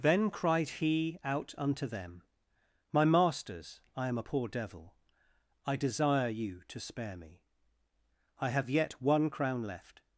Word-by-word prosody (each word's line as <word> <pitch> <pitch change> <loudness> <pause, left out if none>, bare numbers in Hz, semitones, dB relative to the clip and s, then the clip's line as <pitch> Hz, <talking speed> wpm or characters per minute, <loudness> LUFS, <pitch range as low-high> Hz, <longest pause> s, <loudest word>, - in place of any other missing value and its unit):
Then 185 +8 +5
cried 165 -5 +2
he 160 +3 0
out 140 +2 -3
unto 140 0 0
them, 90 -7 -9 0.7
My 150 +1 +6
masters, 160 - +3
I 130 -1 -2
am 125 -1 -1
a 115 - -4
poor 125 0 -2
devil, 100 -8 -8 0.7
I 140 - +1
desire 140 -1 +2
you 105 -5 -6
to - - -10
spare 105 -6 -8
me. 85 +2 -19 1.0
I 135 -2 -1
have 135 -1 0
yet 155 -1 +1
one 150 +3 +4
crown 130 -6 -2
left. 90 -5 -11
135 Hz, 145 wpm, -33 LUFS, 110-155 Hz, 1.0 s, My